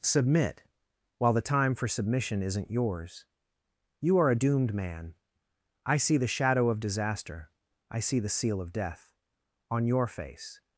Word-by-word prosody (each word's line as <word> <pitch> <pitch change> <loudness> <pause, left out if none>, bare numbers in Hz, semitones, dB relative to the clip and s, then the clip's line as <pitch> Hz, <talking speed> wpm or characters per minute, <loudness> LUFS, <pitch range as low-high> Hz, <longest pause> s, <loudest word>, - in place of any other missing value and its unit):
Submit, 145 +1 +3 0.6
while 120 -1 +5
the 115 0 +2
time 135 +1 +2
for 120 - -3
submission 110 -1 -1
isn't 95 +1 -4
yours. 100 -8 -4 0.7
You 180 +5 +4
are 160 -7 +5
a - - +4
doomed 130 -1 +2
man. 85 -4 -7 0.7
I 150 +3 +3
see 150 +3 +4
the 130 -4 +2
shadow 130 0 +3
of 110 -2 -1
disaster, 105 -6 -5 0.4
I 115 - -4
see 125 +4 +1
the 105 -3 -4
seal 105 -2 0
of 85 -1 -10
death, 90 -6 -7 0.6
on 115 0 0
your 125 +1 +2
face. 415 - -12
115 Hz, 155 wpm, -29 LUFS, 100-130 Hz, 0.7 s, while